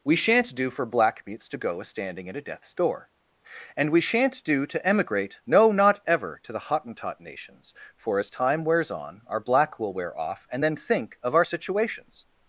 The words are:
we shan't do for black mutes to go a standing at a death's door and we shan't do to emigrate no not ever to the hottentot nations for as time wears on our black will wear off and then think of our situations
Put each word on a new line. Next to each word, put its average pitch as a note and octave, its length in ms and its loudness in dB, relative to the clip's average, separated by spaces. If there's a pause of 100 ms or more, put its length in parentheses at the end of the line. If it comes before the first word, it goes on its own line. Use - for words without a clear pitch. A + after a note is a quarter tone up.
we D3+ 120 4
shan't A#3 400 2
do C3 160 -2
for C3 140 -4
black A2+ 420 2
mutes G2+ 220 -12
to C#3+ 80 -8
go F#2 220 -4
a G2+ 60 -8
standing F#2 420 -8
at F#2+ 80 -12
a C#3+ 60 -8
death's - 320 -14
door - 380 -2 (640)
and D3 160 0
we E3 100 6
shan't B3 420 0
do C#3+ 220 0
to - 220 -4
emigrate A2 580 0
no G#3 260 6
not G3+ 360 4
ever F#2+ 360 0
to - 80 -14
the A2 80 -4
hottentot A#2 600 -6
nations - 540 -18 (220)
for G2+ 240 0
as G2+ 120 0
time C#3 340 0
wears D#3+ 280 2
on E2 360 -10
our G#2+ 140 -4
black C3+ 380 2
will G#2 140 -4
wear F2+ 240 -6
off D#2+ 340 -6
and C3+ 140 -2
then D#3 120 0
think A#2+ 480 -4
of B2 100 -2
our E3 120 6
situations - 840 -4 (220)